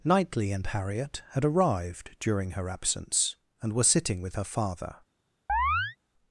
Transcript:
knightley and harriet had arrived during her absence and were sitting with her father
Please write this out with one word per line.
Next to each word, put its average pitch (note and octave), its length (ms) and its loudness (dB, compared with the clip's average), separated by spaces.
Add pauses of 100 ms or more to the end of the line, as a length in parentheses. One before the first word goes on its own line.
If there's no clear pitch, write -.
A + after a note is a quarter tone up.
knightley D3+ 480 2
and F#2+ 140 -2
harriet G#2 560 -4 (120)
had C3+ 120 2
arrived C#3 720 0
during G2 320 0
her F2+ 160 -6
absence - 680 -2 (260)
and A2+ 100 -2
were A#2 120 2
sitting - 400 2
with F#2 160 -8
her G2+ 80 -4
father - 540 -6 (1300)